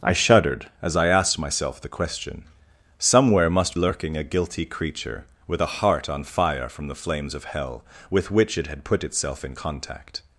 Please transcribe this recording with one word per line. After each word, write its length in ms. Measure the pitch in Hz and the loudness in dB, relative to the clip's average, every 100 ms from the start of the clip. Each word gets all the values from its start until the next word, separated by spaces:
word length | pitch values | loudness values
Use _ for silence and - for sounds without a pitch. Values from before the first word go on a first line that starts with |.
I 100 | - | 2
shuddered 520 | 87 - 113 82 65 - _ | 2 6 6 6 -4 -10 _
as 140 | 85 | -2
I 120 | 85 85 | 2 4
asked 300 | 95 92 - | 4 2 -2
myself 420 | 73 - 69 - | -4 -4 -4 -6
the 100 | - | -14
question. 560 | - 82 - - - - _ _ _ _ _ | -6 -4 -4 -10 -12 -16 _ _ _ _ _
Somewhere 540 | - 123 135 98 82 | 4 6 6 6 6
must 260 | 92 90 | 4 0
lurking 440 | 87 90 92 80 78 | 0 0 0 -6 -4
a 60 | |
guilty 420 | 73 92 85 - 80 | -2 -2 -2 -4 -6
creature, 580 | - 80 - - - - _ - | -6 -6 -6 -10 -10 -14 _ -6
with 140 | 85 | -2
a 160 | 82 - | -2 2
heart 320 | 104 76 - | 2 2 -2
on 160 | 71 71 | -6 -4
fire 420 | - 85 69 62 | 0 0 0 -6
from 200 | - 71 | -8 -10
the 80 | 69 | -8
flames 380 | - 76 73 | -4 -4 -4
of 120 | 69 - | -10 -8
hell, 400 | 78 65 60 _ - - | -6 -6 -10 _ -20 0
with 200 | 95 - | 0 4
which 280 | 104 107 - | 4 4 0
it 100 | 76 | -6
had 160 | 71 | -8
put 200 | - 101 | -2 -2
itself 420 | 78 - 73 65 67 | -2 -4 -4 -6 -10
in 100 | |
contact. 720 | 64 82 71 - - - - _ | -8 -8 -8 -10 -14 -14 -18 _